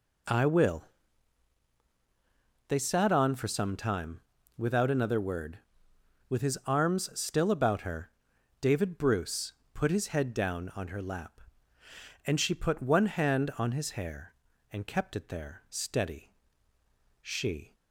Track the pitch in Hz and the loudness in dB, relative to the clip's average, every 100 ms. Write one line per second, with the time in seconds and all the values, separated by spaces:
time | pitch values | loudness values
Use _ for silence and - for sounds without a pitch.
0 | _ _ - 117 143 170 120 80 - _ | _ _ -2 2 4 6 4 2 -12 _
1 | _ _ _ _ _ _ _ _ _ _ | _ _ _ _ _ _ _ _ _ _
2 | _ _ _ _ _ _ _ 143 - 180 | _ _ _ _ _ _ _ -2 2 2
3 | 208 160 135 131 110 - 101 95 113 95 | 4 4 4 2 -4 -2 -2 -2 -2 -2
4 | 80 82 _ _ _ - 117 120 127 135 | -4 -12 _ _ _ -6 0 2 2 2
5 | 113 113 95 90 78 85 _ _ _ _ | 2 0 0 -4 -6 -12 _ _ _ _
6 | _ _ _ 127 139 131 - 139 165 185 | _ _ _ -2 -2 -4 0 2 2 0
7 | - - - 151 180 180 120 101 92 82 | -4 -8 -2 0 2 4 2 2 -4 -8
8 | 85 _ _ _ _ _ 131 147 190 165 | -10 _ _ _ _ _ 2 2 2 2
9 | 143 98 80 - - _ _ - 147 196 | 4 4 0 -6 -8 _ _ -2 2 2
10 | - 151 131 117 95 87 92 98 90 101 | 0 -2 0 0 -2 -2 -6 -8 -8 -6
11 | 95 92 82 _ - _ _ _ - - | -6 -8 -10 _ -20 _ _ _ -20 -20
12 | - - - 147 - 170 - 151 127 165 | -20 -8 -2 0 0 0 0 0 2 4
13 | 208 - 143 135 143 - 120 131 151 - | 4 2 2 2 0 -2 -2 -2 -4 -6
14 | 85 73 78 _ _ _ _ 104 104 185 | -6 -8 -16 _ _ _ _ -10 -4 -4
15 | - 104 - 87 73 - _ - - 131 | -4 -8 -6 -8 -8 -14 _ -8 -2 0
16 | 90 73 _ _ _ _ _ _ _ _ | -2 -4 _ _ _ _ _ _ _ _
17 | _ _ - - 113 78 - _ _ | _ _ -8 -4 -4 -6 -12 _ _